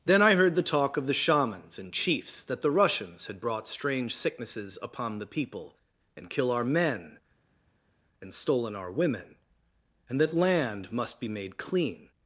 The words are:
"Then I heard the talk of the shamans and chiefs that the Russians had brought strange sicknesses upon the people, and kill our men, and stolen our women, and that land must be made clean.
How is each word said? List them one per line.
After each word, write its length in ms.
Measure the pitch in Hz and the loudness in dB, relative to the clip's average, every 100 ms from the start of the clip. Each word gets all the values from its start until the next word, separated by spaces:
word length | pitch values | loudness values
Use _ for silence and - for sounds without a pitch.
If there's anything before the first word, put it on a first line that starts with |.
"Then 160 | - 196 | 6 6
I 140 | 214 | 8
heard 200 | 190 185 | 8 6
the 80 | 165 | 4
talk 340 | - 151 139 143 | 2 2 2 0
of 80 | |
the 80 | 135 | 0
shamans 640 | 135 - 151 123 92 82 - | 2 4 4 2 -2 -12 -12
and 160 | 95 | -6
chiefs 480 | - - 139 - - | -2 0 0 -2 -8
that 180 | - 127 | -6 -2
the 100 | 151 | 2
Russians 560 | 160 196 - 95 85 - | 4 4 2 -2 -10 -12
had 120 | 101 | -6
brought 280 | 117 110 - | -4 -4 -6
strange 480 | - 139 131 120 | -4 -2 -2 -2
sicknesses 640 | - - - 117 113 98 - | -2 -2 -4 -8 -6 -10 -10
upon 380 | - - 117 104 | -12 -8 -6 -6
the 80 | 104 | -6
people, 480 | 156 135 98 82 _ _ _ _ | -4 -4 -8 -12 _ _ _ _
and 140 | - 87 | -20 -6
kill 200 | - 127 | -2 0
our 160 | 120 | 0
men, 540 | 120 156 165 107 82 - _ _ _ _ _ _ _ _ _ _ | 0 2 2 -2 -10 -20 _ _ _ _ _ _ _ _ _ _
and 120 | 95 | -10
stolen 420 | - - 131 113 101 | -4 0 0 0 -6
our 160 | 90 | -6
women, 440 | 107 175 104 - - _ _ _ _ _ _ _ | -2 0 -2 -8 -20 _ _ _ _ _ _ _
and 120 | 131 | 0
that 120 | 156 | 2
land 580 | 165 185 175 123 104 92 | 4 4 4 0 -4 -6
must 280 | 117 113 - | -4 -4 -6
be 80 | 113 | -6
made 300 | 107 98 - | -6 -8 -10
clean. 540 | - 185 143 85 - _ | -4 0 -2 -4 -18 _